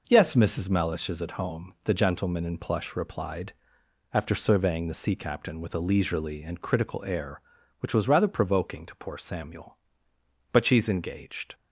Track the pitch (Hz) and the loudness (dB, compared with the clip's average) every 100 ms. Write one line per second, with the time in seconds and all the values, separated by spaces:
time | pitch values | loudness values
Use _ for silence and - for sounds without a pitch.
0 | - 233 190 127 104 - 95 92 82 82 | 8 6 8 6 4 2 0 0 0 -2
1 | - 85 85 - 92 82 90 _ - 92 | -4 -4 -6 -4 -6 -6 -14 _ -2 2
2 | 98 87 92 87 85 85 - 82 - - | 2 2 -2 -2 -4 -6 -4 -4 -4 -6
3 | 82 - 80 80 98 _ _ _ _ _ | -6 -8 -8 -8 -10 _ _ _ _ _
4 | _ 110 - 101 - 101 92 82 82 80 | _ -2 0 0 4 4 4 0 -4 -2
5 | - 98 78 73 - 80 82 85 87 101 | -2 -2 -4 -8 -8 -8 -6 -4 2 2
6 | 95 82 78 76 78 87 - 113 117 - | 2 -2 -4 -8 -8 -10 -2 0 0 -6
7 | 104 87 71 73 _ _ _ _ - 113 | -4 -6 -6 -14 _ _ _ _ 0 0
8 | 101 151 104 - 95 98 90 78 80 - | 4 4 4 0 2 2 0 -10 -14 -12
9 | - 73 - 87 78 82 - _ _ _ | -12 -10 -8 -8 -8 -14 -18 _ _ _
10 | _ _ _ _ _ 120 - 120 104 92 | _ _ _ _ _ 2 6 4 4 0
11 | - - - - - - _ | -2 -12 -14 -14 -14 -18 _